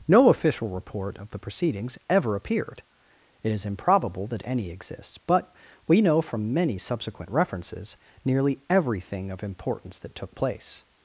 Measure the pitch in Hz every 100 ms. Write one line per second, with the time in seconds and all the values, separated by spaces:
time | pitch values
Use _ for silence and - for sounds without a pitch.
0 | - 202 269 - 165 - 110 92 - 104
1 | 98 - 101 98 - - 175 101 123 -
2 | - 185 120 101 - 220 - - _ _
3 | _ _ _ _ 110 107 104 98 - 196
4 | 120 92 107 110 - 127 92 87 - -
5 | - - - 180 - _ - - - 185
6 | 196 156 - 113 107 143 170 98 - 120
7 | - - 87 131 180 92 - 92 95 -
8 | _ _ - 131 139 135 - 185 139 101
9 | - 95 95 95 104 95 - - 90 -
10 | - - - - 135 95 - - _ _